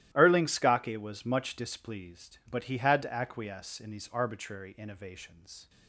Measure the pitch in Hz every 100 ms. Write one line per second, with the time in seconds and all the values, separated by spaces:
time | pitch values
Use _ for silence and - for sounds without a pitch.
0 | _ 139 175 175 156 - 135 120 - 110
1 | 104 104 120 131 127 - 117 - - 104
2 | 87 87 - - - 123 - 127 139 143
3 | - 120 127 - 104 95 - - 107 104
4 | - 120 123 107 - 101 95 95 107 98
5 | 98 92 - 85 - - - _